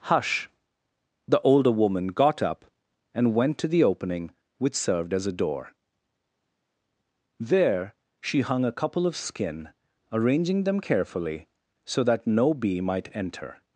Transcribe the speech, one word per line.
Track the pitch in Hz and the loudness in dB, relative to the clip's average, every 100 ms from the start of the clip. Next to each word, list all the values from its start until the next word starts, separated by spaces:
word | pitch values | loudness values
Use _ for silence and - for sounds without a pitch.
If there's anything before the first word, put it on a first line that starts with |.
"Hush!" | - 156 - - - _ _ _ _ _ _ _ - | 2 0 0 -6 -8 _ _ _ _ _ _ _ 0
The | 139 | 4
older | 135 139 127 | 6 6 4
woman | 110 107 95 92 | 4 2 0 -4
got | 90 143 151 | 2 2 2
up | 92 80 _ _ _ _ _ | -4 -4 _ _ _ _ _
and | 117 120 | 0 2
went | 113 135 147 | 2 0 -2
to | 165 | 0
the | 170 | 2
opening | 120 92 92 87 85 _ _ _ | 2 2 -4 -6 -8 _ _ _
which | 135 | -4
served | - - 87 85 | -2 -2 -2 -2
as | 95 98 | -2 -4
a | |
door. | 90 85 69 64 _ _ _ _ _ _ _ _ _ _ _ _ _ _ _ _ _ | -2 -4 -4 -10 _ _ _ _ _ _ _ _ _ _ _ _ _ _ _ _ _
There | 117 190 156 95 98 _ _ _ | 0 2 4 0 -4 _ _ _
she | - 147 | -2 -2
hung | 117 127 | 0 0
a | 123 | -2
couple | - 156 180 175 | -2 -4 0 -2
of | 160 | -2
skin, | - - 95 78 78 _ _ _ _ | -12 -6 -6 -6 -14 _ _ _ _
arranging | 110 117 143 175 196 | 0 2 2 0 0
them | 190 196 | 0 -2
carefully | - 113 87 87 82 78 - _ _ _ - | 0 -2 0 -4 -6 -8 -14 _ _ _ -6
so | - | 0
that | 120 113 - | 2 2 2
no | 110 135 | 2 2
bee | 147 107 90 | 0 -2 -2
might | 92 92 - 107 | -2 -4 -6 -8
enter. | 92 - 64 - _ | -8 -8 -16 -16 _